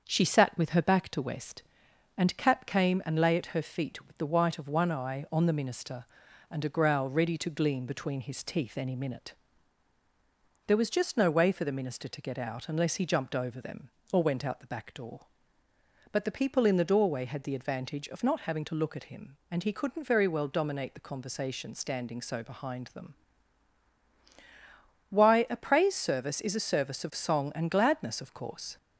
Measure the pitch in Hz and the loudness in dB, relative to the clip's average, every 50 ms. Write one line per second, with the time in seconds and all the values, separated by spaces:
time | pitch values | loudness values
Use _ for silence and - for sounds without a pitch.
0 | _ - - - 190 - - 233 202 - - - 165 - - 175 156 - 190 185 | _ -4 2 2 2 6 6 6 6 6 4 -2 -2 2 2 2 4 4 2 2
1 | - - - 160 131 127 120 127 - - - - - _ _ _ _ _ _ _ | 2 -2 -6 -4 -4 -4 -6 -8 -10 -14 -16 -18 -20 _ _ _ _ _ _ _
2 | _ _ _ - 180 185 - - - 262 254 - - - - 196 185 180 185 190 | _ _ _ 2 2 2 2 4 4 4 4 4 -2 -2 0 2 4 4 2 0
3 | - - 160 160 165 165 165 170 - - - 165 151 - - - 156 135 - - | 0 0 2 4 4 4 4 2 0 -2 -4 -4 -4 -4 -4 -4 -4 -4 -6 -14
4 | - - - _ 165 143 165 170 170 170 160 - 135 143 147 160 175 175 160 139 | -20 -20 -8 _ -4 0 2 2 2 2 0 -4 -8 -2 0 2 2 2 0 -2
5 | 127 131 131 139 147 - - 160 170 170 156 147 135 131 123 - - - 135 120 | -4 -4 -6 -6 -6 -2 2 2 4 4 2 0 -2 -4 -6 -10 -10 -10 -12 -12
6 | - _ _ - - - - - - _ 160 156 143 147 - 165 160 156 147 139 | -12 _ _ -20 -20 -20 -20 -20 -18 _ -6 -4 -4 -2 2 4 4 4 4 2
7 | 135 135 131 160 170 165 170 156 - 170 147 - 156 151 139 131 123 120 143 - | 0 0 2 2 2 2 0 -4 -4 -6 -2 0 0 0 0 -2 -4 -6 -8 -6
8 | - 151 139 135 113 147 135 - - - - 175 131 107 - 143 135 131 131 123 | -4 -4 -4 -4 -6 -6 -10 -8 -10 -4 -2 -2 -4 -2 -6 -6 -6 -6 -4 -4
9 | 135 131 123 - _ - - _ _ _ _ _ _ _ _ _ _ _ _ _ | -6 -6 -6 -8 _ -18 -20 _ _ _ _ _ _ _ _ _ _ _ _ _
10 | _ _ _ _ _ _ _ _ _ _ _ _ _ - 208 214 233 - - 359 | _ _ _ _ _ _ _ _ _ _ _ _ _ 2 2 2 2 0 0 0
11 | 359 - - 254 202 170 147 165 170 190 185 - 170 143 135 135 131 127 123 - | -2 0 2 2 4 4 6 6 4 4 2 0 -2 -2 -2 -4 -6 -6 -8 -8
12 | - 123 - - - 135 123 131 123 117 110 120 - - 156 160 170 160 - - | -10 -10 -12 -10 -8 -8 -6 -6 -6 -6 -6 -8 -6 -4 0 2 2 2 2 -2
13 | 185 147 175 143 131 - - 131 127 123 110 127 - - - - 143 - _ _ | 0 0 2 0 0 0 -4 -4 -4 -4 -6 -10 -12 -12 -12 -12 -14 -20 _ _
14 | _ _ - 185 160 151 135 123 - 143 - _ - _ 127 110 - - _ - | _ _ 0 2 2 2 0 0 -2 -4 -6 _ -8 _ -10 -10 -10 -12 _ -14
15 | 123 113 135 143 - _ _ _ _ _ _ _ _ _ _ _ _ _ _ _ | -12 -12 -12 -14 -18 _ _ _ _ _ _ _ _ _ _ _ _ _ _ _
16 | _ - - 208 - 214 - - 269 269 - 269 240 208 190 180 170 160 196 214 | _ -4 -4 -2 -2 -2 -2 -2 -2 0 2 4 4 6 4 4 4 4 4 4
17 | 208 185 147 127 127 117 143 143 - 143 135 127 - - 135 131 131 - - 143 | 4 4 2 -2 -4 -4 -6 -6 -4 -4 -6 -4 -2 -2 -2 -2 -4 -6 -6 -8
18 | 143 - - - - 254 320 - - - 156 156 151 - 165 156 160 151 - 147 | -8 -10 -6 -2 0 0 0 0 -2 -4 -4 -4 -4 -4 -2 -2 -2 -2 -4 -12
19 | - - 123 - - 135 139 _ _ _ 175 175 - 214 202 - - 269 - 320 | -12 -12 -14 -14 -14 -18 -18 _ _ _ -6 -2 -2 -2 -2 -2 -4 -4 -4 -6
20 | 285 - 247 214 202 185 160 156 147 139 - 175 156 147 143 139 131 - _ - | -2 2 4 4 4 4 2 0 -2 0 -2 -2 -2 -2 -2 -4 -6 -8 _ -16
21 | - - 147 131 127 131 - - 139 131 127 - - 123 117 - - - 135 127 | -12 -10 -10 -8 -8 -8 -6 -4 -4 -4 -4 -6 -10 -10 -10 -8 -6 -6 -4 -4
22 | 123 113 117 120 - - 135 117 110 - 104 - - 135 123 127 123 - _ - | -6 -6 -8 -10 -6 -6 -6 -6 -6 -10 -12 -10 -8 -8 -8 -8 -10 -12 _ -16
23 | - - 143 _ _ _ _ _ _ _ _ _ _ _ _ _ _ _ _ _ | -16 -16 -20 _ _ _ _ _ _ _ _ _ _ _ _ _ _ _ _ _
24 | _ _ _ _ _ _ _ - - - - - - - - - _ _ _ _ | _ _ _ _ _ _ _ -20 -20 -20 -20 -20 -20 -20 -20 -20 _ _ _ _
25 | _ _ 196 202 214 220 226 226 233 - 233 - - - 277 302 370 403 - - | _ _ 6 8 8 8 8 6 4 0 -4 -8 2 4 4 6 6 4 2 0
26 | - - 143 127 123 143 143 - - 208 185 220 - - - 151 135 135 - - | -2 0 -2 0 -2 -4 -4 -2 -4 -4 -2 -2 -2 0 0 0 0 -2 -4 -8
27 | - 156 - - - - 160 147 139 147 - 160 165 165 - 190 220 269 311 - | -8 -8 -6 -6 -2 0 0 0 0 -2 -4 -2 -2 2 4 4 4 4 2 0
28 | - 117 - - 131 - _ - 127 113 - - - - - _ _ _ _ | -4 -8 -8 -8 -10 -12 _ -10 -10 -10 -8 -10 -14 -14 -14 _ _ _ _